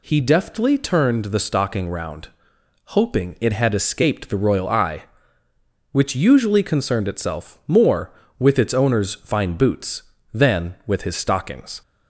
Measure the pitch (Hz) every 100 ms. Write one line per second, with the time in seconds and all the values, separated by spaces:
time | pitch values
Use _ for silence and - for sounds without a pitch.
0 | - 151 123 160 - - 247 277 - 175
1 | 131 117 104 104 - 101 98 101 90 87
2 | 82 76 - _ _ _ _ _ - -
3 | 226 104 90 - 113 101 117 101 - -
4 | 165 - - 101 104 101 92 110 87 76
5 | - _ _ _ _ _ _ _ _ 135
6 | 139 127 196 277 226 208 202 147 - 117
7 | 101 - 95 80 - _ - 190 190 87
8 | 80 - _ _ 135 135 113 127 139 117
9 | 98 - - 104 95 85 131 80 - -
10 | _ _ _ 110 135 90 85 87 - 98
11 | 92 - - 95 - 65 - - _ _